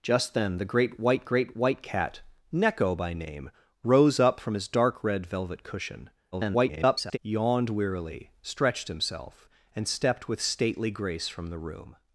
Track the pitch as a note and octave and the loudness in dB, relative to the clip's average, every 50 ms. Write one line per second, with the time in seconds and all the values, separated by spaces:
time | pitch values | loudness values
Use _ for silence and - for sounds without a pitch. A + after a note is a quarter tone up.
0 | - - A#2+ B2 - - - A2+ G#2+ G2 F2+ F2+ G2 F#2+ - A#2+ B2+ A#2 - - | 2 2 2 2 2 0 0 0 0 0 0 -2 -4 0 2 2 2 2 -2 0
1 | A2 B2 C3 C3 - - B2 B2+ B2 - - A2+ B2 C3 C#3 - - - - G2 | 2 2 2 2 0 0 0 0 0 0 -2 0 0 0 0 -2 -6 -4 0 0
2 | E2 - - - - - - _ _ _ D#3+ E3 G#3+ A3 G#3+ - G#2 F#2 F2+ E2 | 0 -2 -4 -12 -20 -20 -20 _ _ _ -2 2 2 0 2 2 0 0 0 -2
3 | F2 F2 E2+ E2 D#2+ D#2 D2 D2 C2+ C2+ _ _ _ _ _ _ - A2+ B2+ C3+ | -4 -4 -4 -6 -8 -10 -10 -12 -12 -14 _ _ _ _ _ _ 4 6 8 8
4 | D3 D3+ C3+ - B2+ B2 - - - A2+ G#2+ G2+ F#2+ - - A#2+ A#2+ B2 - - | 8 8 6 6 6 4 4 2 -4 -2 -2 -2 -4 0 2 4 4 4 2 0
5 | - G#2+ G2+ G2 F2+ F2 G2+ F#2 F#2 F2 F2+ - _ - - F#2+ - - - A1 | -2 0 0 0 -4 -4 -6 -6 -4 -6 -8 -10 _ -10 -10 -8 -8 -8 -10 -14
6 | - - _ _ _ _ - F#2 A2 G#2 F#2+ A#2+ B2+ C3 - - D#3 C3 C3 - | -16 -20 _ _ _ _ -6 -4 -2 0 2 2 2 2 0 2 2 2 2 2
7 | - F2+ - B2 - G#2+ G#2+ A2 A2+ A#2+ B2 B2 B2 A#2 G#2+ G#2 G2+ G2 F#2 F2+ | -4 -6 -6 -6 -2 -2 0 2 2 2 2 2 2 0 0 0 0 0 -2 -4
8 | E2+ D#2+ C#2+ - - - _ _ - - - - C#3+ B2+ A#2 - - - E2 D#2+ | -4 -6 -8 -12 -14 -18 _ _ -14 -14 -2 2 2 2 2 0 -10 -10 -6 -4
9 | - - - D#2 C2 - - _ - _ _ _ _ _ _ A2 G#2+ - - - | -4 -6 -6 -10 -12 -14 -18 _ -20 _ _ _ _ _ _ -6 -4 -4 -2 0
10 | - C3 B2 - - - A2+ - - - - - B2 A2+ - - A2 A2 G2+ G#2+ | 0 0 0 0 -4 -6 -4 -4 -2 -4 -2 0 0 0 0 -2 -4 -6 -4 -4
11 | G2+ F#2 E2 D#2+ - - - - E2+ E2+ E2+ E2 D#2+ D#2+ - - E2 D2+ - _ | -4 -4 -4 -4 -8 -8 -8 -8 -8 -8 -8 -8 -8 -10 -10 -10 -14 -18 -20 _
12 | _ _ | _ _